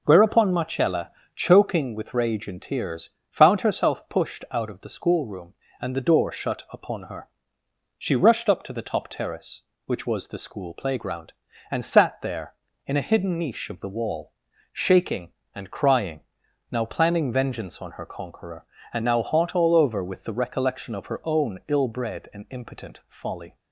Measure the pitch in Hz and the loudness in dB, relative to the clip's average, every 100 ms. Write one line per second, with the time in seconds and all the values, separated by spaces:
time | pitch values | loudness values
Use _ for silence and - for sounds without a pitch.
0 | - 165 214 233 202 175 160 - 113 87 | 6 6 8 4 4 0 -2 0 0 0
1 | 85 _ _ - - 190 208 170 135 107 | -6 _ _ -8 6 6 6 0 -2 -6
2 | 107 123 120 110 - 90 - 139 95 82 | -2 0 0 -2 -4 -10 -6 -4 -4 -6
3 | - _ _ - 156 202 220 - 165 135 | -10 _ _ 6 6 8 0 2 0 0
4 | _ 196 165 - - 120 107 95 107 - | _ -2 -2 -4 -6 -4 -4 -8 -12 -2
5 | 170 175 117 95 87 _ _ _ 131 131 | 2 2 0 -8 -10 _ _ _ -4 -2
6 | 127 156 101 - 123 107 - - - 107 | 4 4 4 -2 -4 -4 -8 -14 -8 -8
7 | 95 92 - _ _ _ _ _ _ _ | -8 -12 -14 _ _ _ _ _ _ _
8 | - 131 190 226 - 185 - 120 - 110 | -2 4 6 4 2 0 -2 -10 -4 -4
9 | - - 101 82 - - _ _ - 123 | -4 -8 -6 -6 -10 -14 _ _ -6 -4
10 | - 107 - 101 - 107 90 - 135 135 | -2 -4 -4 -8 -8 -8 -10 -6 -4 -4
11 | 101 85 80 _ _ - - 131 - 208 | -4 -8 -10 _ _ -20 -6 -4 4 6
12 | 175 - 107 85 76 _ _ _ - 143 | 4 -2 -6 -6 -8 _ _ _ -2 -2
13 | - 220 185 170 160 - - 95 98 107 | 2 0 0 -2 -4 -6 -10 -8 -8 -4
14 | 113 80 - _ _ _ _ - - 185 | -4 -6 -10 _ _ _ _ -8 4 4
15 | 180 104 85 _ _ 101 95 - 143 127 | 4 -8 -8 _ _ -12 -12 0 2 4
16 | 95 78 _ _ _ _ _ 120 117 - | 0 -8 _ _ _ _ _ -4 -2 2
17 | 165 170 143 123 135 117 95 - 87 - | 2 2 0 0 0 -4 -8 -8 -12 -10
18 | 85 - 90 - 85 82 _ - - 120 | -12 -10 -10 -10 -12 -12 _ -20 -8 -4
19 | 117 120 117 160 170 180 170 170 139 107 | 0 0 2 0 2 2 4 6 4 0
20 | 92 92 - 107 123 - 131 - - 104 | -4 -6 -6 -4 -2 0 -2 -2 -8 -8
21 | - 113 160 156 131 92 - 147 127 117 | -6 -8 -2 0 0 -6 -2 0 0 -2
22 | 117 90 - 104 - 127 120 - 85 - | -6 -6 -10 -14 -12 -12 -10 -12 -14 -16
23 | _ - 117 92 85 _ _ | _ -10 -8 -8 -10 _ _